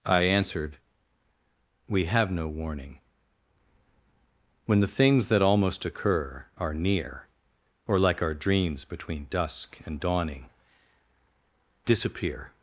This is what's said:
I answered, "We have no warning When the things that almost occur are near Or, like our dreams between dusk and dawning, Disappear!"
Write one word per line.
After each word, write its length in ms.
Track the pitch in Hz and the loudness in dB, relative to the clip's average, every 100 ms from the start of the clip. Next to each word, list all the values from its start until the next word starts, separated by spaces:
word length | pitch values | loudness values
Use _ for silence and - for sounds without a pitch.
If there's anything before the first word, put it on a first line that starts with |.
I 180 | - 90 | 2 2
answered, 560 | 90 98 95 - 76 - _ _ _ _ _ _ _ _ _ _ - | 4 2 0 -4 -8 -12 _ _ _ _ _ _ _ _ _ _ -2
"We 180 | 98 | -2
have 260 | 82 117 98 | 2 0 0
no 160 | 87 80 | -2 -4
warning 500 | 78 80 73 69 64 _ _ _ _ _ _ _ _ _ _ _ _ _ _ _ _ | -6 -6 -8 -12 -18 _ _ _ _ _ _ _ _ _ _ _ _ _ _ _ _
When 140 | - 104 | 2 4
the 80 | 98 | 4
things 400 | - 135 135 107 | 4 4 4 4
that 140 | 107 | 4
almost 420 | 98 104 95 - | 4 4 2 -2
occur 640 | 87 - 104 87 69 67 - | -8 -4 0 0 -2 -12 -18
are 180 | - 85 | -8 -6
near 540 | 78 90 98 - 67 - _ _ _ _ _ | -2 0 0 -4 -14 -20 _ _ _ _ _
Or, 140 | - 98 | -2 2
like 220 | 95 85 | 4 2
our 120 | 82 | -2
dreams 520 | 76 95 98 87 71 | -2 2 2 2 -4
between 420 | - 85 - 80 69 | -10 -12 -8 -8 -4
dusk 480 | 90 78 - - - | -4 -2 -6 -10 -14
and 140 | - 76 | -10 -4
dawning, 500 | 90 90 80 67 64 _ _ _ _ _ _ _ _ _ _ _ _ _ | 0 0 -2 -8 -16 _ _ _ _ _ _ _ _ _ _ _ _ _
Disappear!" 680 | - 113 - - 87 65 69 _ | 0 2 0 -4 -6 -6 -14 _